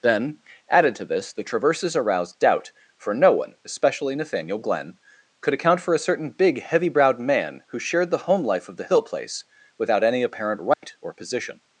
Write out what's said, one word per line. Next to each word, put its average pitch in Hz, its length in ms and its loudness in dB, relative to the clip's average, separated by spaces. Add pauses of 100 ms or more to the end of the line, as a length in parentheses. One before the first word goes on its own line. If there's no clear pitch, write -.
Then, 120 380 0 (300)
added 151 260 4
to 98 100 -10
this, 82 260 -4
the 110 120 -10
Traverses 156 520 -2
aroused 98 440 0
doubt, 104 320 2 (260)
for - 160 -6
no 156 180 6
one, 76 320 -2
especially 135 520 -2
Nathaniel 104 420 -6
Glenn, 87 400 -4 (440)
could - 120 0
account 170 260 2
for 175 140 -2
a 156 60 2
certain 156 320 -2
big, 160 300 0
heavy 165 280 0
browed 135 300 4
man 98 500 -2
who 120 100 -8
shared 175 320 -2
the 170 80 0
home 185 240 0
life 107 260 -2
of 90 80 -16
the - 60 -10
Hill 156 180 4
Place - 420 -10 (340)
without 107 260 2
any 120 180 2
apparent 107 400 -4
right 110 400 -4
or 85 120 -10
position. - 480 -8 (200)